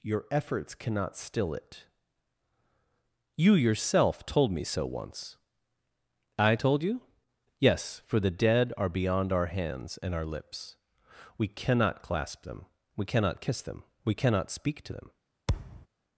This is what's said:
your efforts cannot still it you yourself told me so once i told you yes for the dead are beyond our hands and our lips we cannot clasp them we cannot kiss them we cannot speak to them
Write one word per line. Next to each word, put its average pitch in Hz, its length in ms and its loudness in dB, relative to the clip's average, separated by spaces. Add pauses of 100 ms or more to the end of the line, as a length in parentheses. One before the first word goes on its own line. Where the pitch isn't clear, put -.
your 107 280 -4
efforts 139 440 -4
cannot 104 420 -4
still 90 380 -4
it - 320 -14 (1500)
you 185 180 8
yourself 120 720 4
told 135 260 2
me 76 120 -2
so - 220 -4
once 60 500 -10 (1000)
i 123 180 6
told 139 260 2
you 220 200 -4 (560)
yes - 480 2
for 113 140 0
the 95 100 2
dead 113 480 2
are 98 100 0
beyond 92 440 0
our 90 140 2
hands 80 520 -6
and 90 160 -4
our 80 100 -4
lips - 540 -10 (580)
we 107 120 0
cannot 117 540 0
clasp - 420 -6
them 58 220 -12 (300)
we 104 80 -4
cannot 101 360 0
kiss - 200 -4
them - 240 -12 (200)
we 110 100 0
cannot 110 360 0
speak - 340 -8
to - 100 -12
them - 200 -14 (1040)